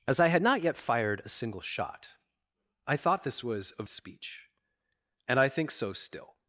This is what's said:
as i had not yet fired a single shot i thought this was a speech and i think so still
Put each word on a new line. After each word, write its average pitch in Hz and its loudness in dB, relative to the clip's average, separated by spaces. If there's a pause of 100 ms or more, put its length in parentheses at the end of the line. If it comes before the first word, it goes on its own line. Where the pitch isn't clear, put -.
as 175 4
i 170 8
had 170 4
not 233 4
yet 165 0
fired 107 0
a - -6
single 104 -4
shot - -8 (720)
i 147 0
thought 180 2
this - -6
was 107 -4
a 110 -8
speech - -14 (800)
and 123 4
i 135 6
think 151 -2
so 98 -4
still - -12 (120)